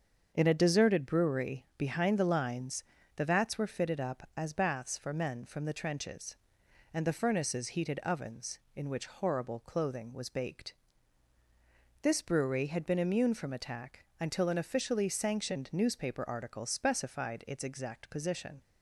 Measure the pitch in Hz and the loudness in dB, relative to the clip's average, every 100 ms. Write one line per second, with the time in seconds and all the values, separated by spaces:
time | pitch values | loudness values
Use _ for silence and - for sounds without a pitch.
0 | _ _ _ - 160 160 175 180 220 185 | _ _ _ 4 4 8 6 8 8 6
1 | 135 160 170 131 127 131 _ - 139 160 | 4 2 4 2 -2 -6 _ -4 -2 2
2 | 180 208 180 170 123 123 127 - - _ | 2 4 4 4 2 -4 -6 -8 -12 _
3 | _ - 151 180 220 - 208 - 170 151 | _ -4 2 2 2 -2 -4 0 0 0
4 | 127 131 - - 156 151 185 131 123 - | -4 -6 -10 -6 -4 0 0 0 -4 -8
5 | 143 151 160 120 - 147 151 147 165 147 | -4 -2 -2 -4 -8 -4 -4 -4 -4 -4
6 | - - - - _ _ _ - _ 165 | -8 -10 -14 -16 _ _ _ -20 _ -2
7 | 160 160 233 208 143 123 120 175 160 143 | 0 2 2 2 0 -4 -4 -2 -2 -2
8 | - 165 117 117 - - _ - 143 131 | -2 -4 -4 -10 -12 -12 _ -8 -4 -4
9 | - - 190 135 127 117 - 170 151 127 | -6 -4 0 0 -2 -8 -4 -2 0 -2
10 | 113 131 123 135 123 - - - _ _ | -10 -10 -6 -4 -6 -8 -18 -18 _ _
11 | _ _ _ _ _ _ _ _ _ _ | _ _ _ _ _ _ _ _ _ _
12 | 294 311 - 170 135 131 143 170 160 180 | 2 2 2 2 4 2 0 -2 0 2
13 | 175 208 247 226 143 131 - 117 127 - | 2 4 2 2 -4 -6 -8 -8 -10 -18
14 | _ _ 165 - 175 170 160 262 - 226 | _ _ -4 2 2 2 0 -2 0 0
15 | 196 - 214 214 - 175 131 165 233 - | 0 0 0 -2 -2 -4 -2 0 0 0
16 | 135 127 120 120 117 - 123 - 277 254 | -6 -4 -4 -6 -6 -8 -6 0 0 0
17 | 131 - 127 117 - 135 135 135 127 113 | -4 -6 -6 -6 -8 -8 -8 -6 -10 -10
18 | - 151 160 170 - 139 _ _ | -10 -4 -4 -4 -8 -16 _ _